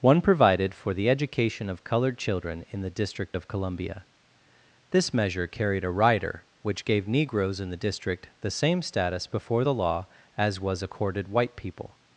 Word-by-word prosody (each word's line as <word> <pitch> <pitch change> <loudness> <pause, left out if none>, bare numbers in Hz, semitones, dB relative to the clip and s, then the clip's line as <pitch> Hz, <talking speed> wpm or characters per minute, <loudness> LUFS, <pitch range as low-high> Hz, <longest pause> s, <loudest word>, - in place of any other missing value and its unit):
One 135 +6 +8
provided 95 - +6
for 95 0 -4
the 100 +6 +3
education 120 -6 0
of 90 -2 -7
colored 125 +2 +1
children 90 -8 -4
in 100 - -6
the 95 - -4
District 100 -2 -4
of 95 - -7
Columbia. 95 -4 -5 0.9
This 185 -4 +4
measure 95 -7 +1
carried 100 +1 -1
a 90 - -1
rider 105 +3 +3 0.2
which 100 -3 -4
gave 105 -4 +2
negroes 105 -6 +1
in 95 -2 -6
the 90 -1 -9
District 95 -3 -3
the - - -4
same 175 +5 +2
status 90 - -2
before 120 +2 0
the 140 0 +3
law 85 -5 0 0.3
as 105 -2 +1
was 95 -1 -2
accorded 100 0 -4
white 120 +2 +1
people. 95 -7 -12
100 Hz, 175 wpm, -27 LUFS, 95-120 Hz, 0.9 s, One